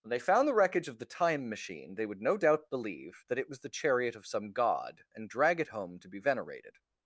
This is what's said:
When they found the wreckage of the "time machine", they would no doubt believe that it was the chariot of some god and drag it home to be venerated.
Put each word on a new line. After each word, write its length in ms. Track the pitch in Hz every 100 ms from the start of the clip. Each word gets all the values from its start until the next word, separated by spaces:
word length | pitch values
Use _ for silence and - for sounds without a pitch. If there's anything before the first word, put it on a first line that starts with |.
When 60 | 110
they 100 | 123
found 280 | - 214 294
the 80 |
wreckage 320 | 220 190 180 160
of 100 | 113
the 80 |
"time 420 | 120 - 170 147 120
machine", 460 | 104 - 80 67
they 140 | 95 107
would 160 | 98
no 120 | 117
doubt 360 | 202 156 151 -
believe 520 | 131 110 71 73 - _
that 100 | 123
it 100 | 131
was 120 | 135
the 100 | 131
chariot 460 | - 156 123 123
of 100 | 110
some 260 | - 110 104
god 540 | 98 117 78 60 - _
and 160 | - 110
drag 300 | 117 151 175
it 80 | 156
home 320 | 110 90 90
to 80 | 92
be 120 | 98
venerated. 600 | 120 123 76 67 - _ _ _